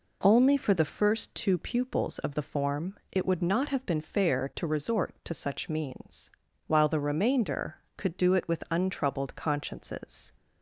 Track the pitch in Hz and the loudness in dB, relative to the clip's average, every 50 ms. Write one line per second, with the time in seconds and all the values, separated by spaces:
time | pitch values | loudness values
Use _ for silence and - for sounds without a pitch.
0 | _ _ _ _ - 196 220 240 254 269 285 269 - - 190 160 156 - - - | _ _ _ _ 4 6 6 8 6 6 4 2 2 2 2 2 2 -2 0 0
1 | 214 208 220 - - - _ - - 196 185 170 - - - 240 254 254 - 120 | 2 2 2 0 -2 -4 _ -2 0 0 0 0 -2 -4 -2 -2 -2 0 -2 -2
2 | 110 - - - - 143 139 151 143 - - 147 139 143 143 147 165 190 202 - | -2 -2 -4 -4 -6 -2 -4 -4 -6 -2 -4 -2 0 0 -2 -2 -4 -6 -8 -12
3 | _ _ - 190 - - 185 165 175 175 196 233 285 - 277 254 - - 165 151 | _ _ -4 -2 0 0 0 0 2 0 2 0 0 0 -2 -4 -2 -2 -2 -2
4 | 151 - - 202 196 170 131 131 - 190 _ - - 151 156 147 147 - 233 208 | -2 -2 -2 0 2 2 2 2 0 -4 _ -4 -2 -2 -2 -2 0 0 0 0
5 | 147 - - _ _ - 165 - - 143 - - - - 151 156 156 135 - - | 0 -2 -6 _ _ -6 -6 -4 -4 -4 -4 -4 -6 -4 -4 -4 -4 -6 -8 -12
6 | - - - - - - _ _ _ _ _ _ _ - 156 156 151 151 156 151 | -14 -14 -14 -16 -16 -16 _ _ _ _ _ _ _ 2 4 4 4 4 2 0
7 | 143 147 147 156 196 247 277 262 208 - 127 - - - - _ _ _ _ - | 0 0 0 2 2 2 2 2 0 0 -2 -4 -4 -6 -8 _ _ _ _ -4
8 | - 185 - - 180 180 185 190 - - 170 - - - 165 175 185 190 - - | -4 -4 -2 2 2 4 4 2 2 0 -4 -4 -2 -4 -2 0 0 0 -2 -2
9 | - 139 135 139 139 135 - - - 160 143 147 - - - - - - - - | -2 -2 -2 -2 -6 -6 -6 -6 -2 -2 -2 -2 -4 -8 -10 -10 -8 -10 -10 -10
10 | - _ - - - - _ _ _ _ _ _ | -10 _ -8 -10 -10 -10 _ _ _ _ _ _